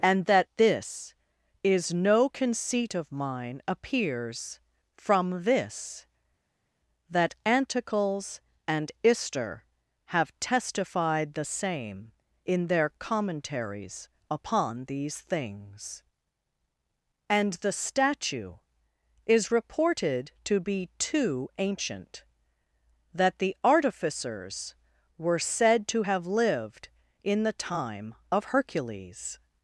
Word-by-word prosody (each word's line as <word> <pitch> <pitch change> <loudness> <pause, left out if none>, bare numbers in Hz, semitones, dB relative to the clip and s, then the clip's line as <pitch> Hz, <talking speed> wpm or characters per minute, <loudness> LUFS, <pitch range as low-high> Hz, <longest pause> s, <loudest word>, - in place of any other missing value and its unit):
And 190 -1 +5
that 190 -2 +6
this 225 -1 +2 0.5
is 185 -3 +3
no 205 +8 +6
conceit 240 -4 -1
of 165 -4 -4
mine 135 -2 -6
appears 140 - -3 0.4
from 180 -3 +1
this, 140 - -1 1.0
that 170 -1 +2
Anticles 215 -5 +1 0.3
and 155 -1 -1
Ister 235 +1 +2 0.4
have - - +1
testified 170 -10 0
the 155 -2 -4
same 115 - -5 0.3
in 180 -1 0
their 160 -4 +3
commentaries 140 - -5 0.2
upon 120 +4 -1
these 140 +2 -5
things. 105 - -7 1.3
And 205 -1 +3
the 195 +2 -2
statue 145 - 0 0.7
is 225 -1 +5
reported 230 - +1
to 205 -3 +2
be 190 -1 -3
too 185 - 0
ancient, 195 - -4 0.9
that 185 +1 +3
the 190 0 0
artificers 145 - +1 0.4
were 170 0 +1
said 225 +4 +4
to 225 -2 +1
have 190 -4 -1
lived 195 - 0 0.3
in 205 +2 +1
the 220 0 +1
time 110 - -6 0.2
of 200 +3 +2
Hercules. 120 - -3
180 Hz, 95 wpm, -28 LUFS, 135-215 Hz, 1.3 s, that